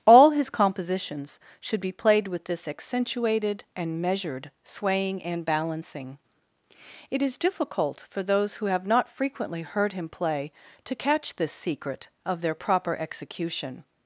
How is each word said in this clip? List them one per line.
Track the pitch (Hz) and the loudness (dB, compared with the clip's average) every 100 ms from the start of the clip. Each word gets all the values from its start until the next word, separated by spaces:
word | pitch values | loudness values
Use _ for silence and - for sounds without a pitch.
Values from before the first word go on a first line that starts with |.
| - | 12
All | 240 302 | 12 10
his | 294 277 | 6 -2
compositions | - 196 196 175 185 - 151 143 - - - | 2 2 2 -4 -4 -4 -8 -8 -14 -20 -14
should | - 214 | -6 -4
be | 185 | -4
played | - 220 214 196 | 2 4 4 2
with | 180 | -8
this | - 175 - | -4 -6 -6
accentuated | - - 247 240 247 226 220 208 202 - | -10 -4 -2 -2 -2 0 0 0 -4 -8
and | - 165 165 | -6 -4 -2
measured | 180 190 180 131 143 _ | -2 -2 -4 -8 -12 _
swaying | - - 202 190 190 190 | -20 -4 0 0 -2 -4
and | 175 170 | -6 -4
balancing. | 165 156 160 160 - 147 131 139 _ _ _ _ _ - - - - | 0 0 0 -6 -8 -12 -12 -16 _ _ _ _ _ -20 -20 -20 -8
It | 262 | -2
is | 269 - | -2 0
difficult | - - - - 151 - - | -2 -2 -4 0 -2 -4 -10
for | - | -6
those | 185 202 208 | 0 2 0
who | - | -2
have | 208 185 190 | -2 -2 2
not | 233 - | 0 0
frequently | - 269 - - 165 | -4 -6 -4 -8 -8
heard | 160 208 208 | -6 -2 -2
him | 185 165 | -2 -10
play | - 170 147 147 _ - - | -4 -2 -2 -6 _ -20 -20
to | - | -10
catch | 254 277 302 - | -4 0 0 -2
this | - 151 | -4 -4
secret | - - 143 139 131 - _ | -2 -4 -4 -6 -10 -14 _
of | 175 175 | -6 -2
their | 165 | -2
proper | 156 - 185 175 | -2 0 0 0
execution. | - 160 - 147 - 165 - 135 123 - _ | -4 -6 -8 -12 -6 -6 -4 -8 -10 -18 _